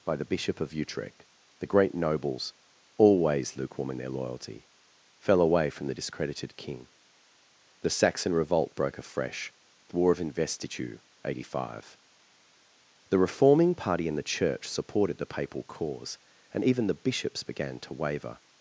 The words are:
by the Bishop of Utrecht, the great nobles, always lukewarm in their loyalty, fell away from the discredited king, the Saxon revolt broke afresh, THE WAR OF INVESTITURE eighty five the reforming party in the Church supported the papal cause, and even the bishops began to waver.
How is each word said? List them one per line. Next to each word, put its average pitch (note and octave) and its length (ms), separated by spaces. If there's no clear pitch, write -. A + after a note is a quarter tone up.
by E2 120
the D2 100
Bishop - 340
of D#2 140
Utrecht, - 520
the - 80
great G2 260
nobles, D2 600
always E2 600
lukewarm C2+ 340
in B1+ 60
their B1+ 120
loyalty, B1+ 580
fell F#2+ 240
away E2 280
from C#2+ 180
the C2+ 80
discredited - 600
king, B1+ 320
the F2+ 80
Saxon - 440
revolt D#2+ 420
broke C2+ 220
afresh, - 560
THE - 80
WAR F2+ 160
OF E2+ 80
INVESTITURE D2 840
eighty B1+ 440
five A1+ 280
the G2 80
reforming C#3+ 560
party E2+ 340
in D#2 60
the D2 100
Church - 440
supported - 500
the - 80
papal C#2 380
cause, - 560
and - 100
even B2 260
the F2 80
bishops - 480
began C2 380
to - 120
waver. C#2+ 460